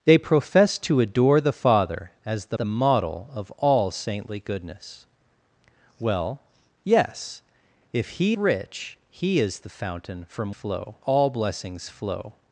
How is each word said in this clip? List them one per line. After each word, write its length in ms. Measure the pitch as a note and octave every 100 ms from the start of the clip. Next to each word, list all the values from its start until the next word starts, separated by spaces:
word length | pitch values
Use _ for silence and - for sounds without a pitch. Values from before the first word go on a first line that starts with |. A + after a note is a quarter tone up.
They 120 | - D#3+
profess 600 | - D#3 - F#3 G3+ -
to 200 | - C#3
adore 400 | A2 B2 B2+ D3
the 140 | D3
father 580 | - B2+ G#2+ F2+ E2 F#2 _
as 200 | - A2
the 120 | -
the 120 | A2+
model 640 | G#2+ A2 C#3 B2 F2 E2 A#2+
of 180 | B2 G2 -
all 340 | C#3+ C3 G2
saintly 480 | - - G#2 G2 G#2
goodness." 680 | - G2 F2 F#2+ - - _ _ _ _ _ _ _ _ _ _
"Well, 420 | A2+ F#2+ E2+ C#3+ _ _ _ _ F#3+
yes; 560 | A3 - - - - _ _ _ _ _
if 200 | A#2+ -
he 260 | - F#3+ A3
rich 640 | G3+ G2 - - - - _
he 300 | - F3+ F3+
is 220 | G#2 -
the 100 | -
fountain 560 | - G2 F2 - F2+ F2
from 260 | - G#2
flow 460 | G2+ G#2 F#2 G2 -
all 260 | - C#3 C#3
blessings 580 | B2 G#2+ - F#2+ F2+ -
flow." 460 | - G2+ F#2 - - _